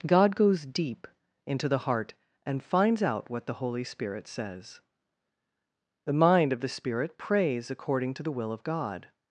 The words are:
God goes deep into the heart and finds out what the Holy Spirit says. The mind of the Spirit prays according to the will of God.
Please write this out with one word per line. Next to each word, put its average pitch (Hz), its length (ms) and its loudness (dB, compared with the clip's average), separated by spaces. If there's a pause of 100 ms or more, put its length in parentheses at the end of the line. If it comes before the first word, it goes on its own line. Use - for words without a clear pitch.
God 190 280 6
goes 196 320 2
deep 135 420 -6 (380)
into 139 240 -2
the 131 100 2
heart 117 360 -2 (280)
and 139 200 -4
finds 208 400 2
out 120 260 -2
what 120 160 -6
the 120 160 -6
Holy 123 220 -4
Spirit 107 440 -8
says. 95 540 -10 (1200)
The 143 80 -2
mind 165 380 6
of 123 100 -2
the 131 80 -4
Spirit 123 500 -4
prays 156 500 0
according 131 460 -4
to - 80 -12
the 156 80 -4
will 113 200 -4
of 110 120 -8
God. 139 480 -6 (200)